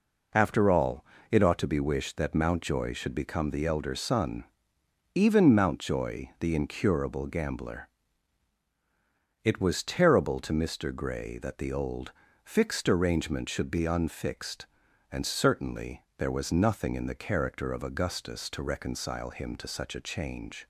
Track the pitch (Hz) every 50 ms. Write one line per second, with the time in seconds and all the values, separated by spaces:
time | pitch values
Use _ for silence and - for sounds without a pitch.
0 | _ _ _ _ _ _ - 107 107 - - 117 104 101 90 85 67 64 64 76
1 | _ _ - - - _ 113 107 98 87 87 - - 71 76 73 69 76 73 67
2 | - - - - 78 73 - 78 80 82 87 82 - - 78 64 62 60 60 -
3 | - 71 62 73 71 - - 85 78 73 67 71 76 82 78 78 65 67 65 -
4 | - - 127 113 87 64 57 60 - _ _ _ _ _ _ _ _ _ _ _
5 | _ _ _ 170 202 226 208 214 185 147 113 104 98 87 64 - - - 76 65
6 | 64 58 57 58 67 - _ _ 87 82 82 76 73 - - - - 104 87 71
7 | 69 69 69 69 69 71 71 85 76 69 65 - 65 58 57 57 - _ _ _
8 | _ _ _ _ _ _ _ _ _ _ _ _ _ _ _ _ _ _ _ _
9 | _ _ _ _ _ _ _ _ _ 113 107 - 95 90 80 - - - - -
10 | 180 170 135 98 71 69 67 65 - - 80 78 82 78 - - - 71 64 64
11 | 67 65 64 57 57 57 58 60 67 67 - - 69 67 67 69 69 65 62 62
12 | 65 - _ _ _ _ _ _ _ - - 208 220 220 - - - - 101 85
13 | 90 87 85 80 80 - 73 64 62 - - - 78 67 69 85 85 82 85 87
14 | 82 78 - - - - - _ - - - _ - _ _ _ _ _ _ _
15 | _ _ - 67 - - - - - 139 - - - 65 60 57 58 62 64 -
16 | _ _ _ - - 67 64 67 71 - 80 85 98 113 107 - - 65 62 64
17 | 62 64 65 _ - - 107 80 67 64 - - 67 64 62 62 69 65 67 -
18 | 87 90 - - _ - 58 - - - - - 69 69 71 - - 64 62 -
19 | - - 62 58 60 60 - - 69 60 60 - - - - - 69 - - 65
20 | - - - - 80 65 62 60 57 50 - - -